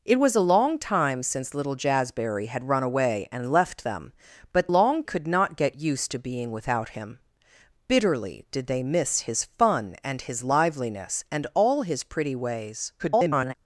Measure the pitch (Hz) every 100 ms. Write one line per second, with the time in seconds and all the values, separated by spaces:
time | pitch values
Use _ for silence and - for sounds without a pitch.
0 | - 254 277 220 180 185 269 320 - 190
1 | 143 127 127 135 131 143 143 131 143 135
2 | 123 - 113 104 107 127 127 135 131 131
3 | 127 107 92 123 123 160 180 - 120 95
4 | 78 _ - - - 180 175 180 226 320
5 | 302 180 151 180 196 - 139 135 156 139
6 | - 127 127 123 120 110 127 120 110 -
7 | 107 120 _ _ _ _ _ _ - 254
8 | 208 131 98 64 - 135 127 127 127 170
9 | - - - 113 - - 226 151 101 85
10 | 139 131 - 123 127 139 170 147 120 101
11 | 92 - - 151 143 180 226 285 190 131
12 | - - 147 127 123 117 107 110 - _
13 | 165 160 175 143 131 -